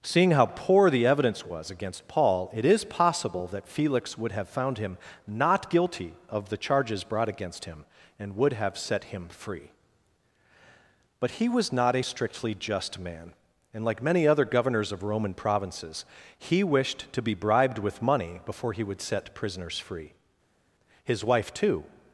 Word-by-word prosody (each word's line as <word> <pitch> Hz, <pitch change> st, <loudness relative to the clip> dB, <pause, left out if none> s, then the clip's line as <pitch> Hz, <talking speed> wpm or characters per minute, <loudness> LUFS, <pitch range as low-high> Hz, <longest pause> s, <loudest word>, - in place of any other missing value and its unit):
Seeing 175 Hz, +1 st, +5 dB
how 125 Hz, -7 st, +7 dB
poor 190 Hz, 0 st, +6 dB
the 125 Hz, -6 st, +3 dB
evidence 125 Hz, -4 st, +3 dB
was 85 Hz, -1 st, -9 dB
against 95 Hz, -1 st, -10 dB
Paul, 90 Hz, 0 st, +2 dB
it 110 Hz, -, -3 dB
is 210 Hz, +1 st, +6 dB
possible 175 Hz, -, +1 dB
that 100 Hz, +2 st, -10 dB
Felix 150 Hz, -5 st, -1 dB
would 115 Hz, +1 st, -4 dB
have 100 Hz, -2 st, -6 dB
found 130 Hz, -2 st, -3 dB
him" 100 Hz, -4 st, -6 dB, 0.3 s
not 115 Hz, -, +2 dB
guilty" 170 Hz, -, 0 dB
of 105 Hz, -1 st, -5 dB
the 105 Hz, -, -4 dB
charges 115 Hz, -5 st, 0 dB
brought 110 Hz, +3 st, -1 dB
against 95 Hz, -4 st, -9 dB
him 80 Hz, -3 st, -15 dB, 0.3 s
and 100 Hz, -1 st, -10 dB
would 140 Hz, +5 st, +3 dB
have 105 Hz, -5 st, -4 dB
set -, -, -3 dB
him 95 Hz, -4 st, -11 dB
free. -, -, -12 dB, 1.5 s
But 125 Hz, -, -1 dB
he 230 Hz, -, -1 dB
was 240 Hz, -3 st, +1 dB
not 125 Hz, 0 st, +3 dB
a 130 Hz, -, +2 dB
strictly 120 Hz, -3 st, -4 dB
just 100 Hz, -1 st, -4 dB
man, 85 Hz, -2 st, -12 dB, 0.4 s
and, 110 Hz, -, -8 dB
like 115 Hz, 0 st, -2 dB
many 165 Hz, +3 st, +3 dB
other 150 Hz, -2 st, +6 dB
governors 120 Hz, -5 st, +1 dB
of 100 Hz, -1 st, -9 dB
Roman 105 Hz, -2 st, -3 dB
provinces, 95 Hz, -7 st, -3 dB, 0.3 s
he 175 Hz, +4 st, +1 dB
wished 135 Hz, -6 st, 0 dB
to 130 Hz, -, -3 dB
be 110 Hz, -2 st, -1 dB
bribed 110 Hz, +4 st, +3 dB
with 105 Hz, +4 st, -4 dB
money 115 Hz, -10 st, 0 dB
before 120 Hz, -, -5 dB
he 110 Hz, +1 st, -4 dB
would 100 Hz, -2 st, -8 dB
set -, -, -5 dB
prisoners 90 Hz, -4 st, -6 dB
free. 75 Hz, -2 st, -11 dB, 0.9 s
His -, -, -2 dB
wife, -, -, +2 dB
too -, -, 0 dB
110 Hz, 170 wpm, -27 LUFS, 100-135 Hz, 1.5 s, how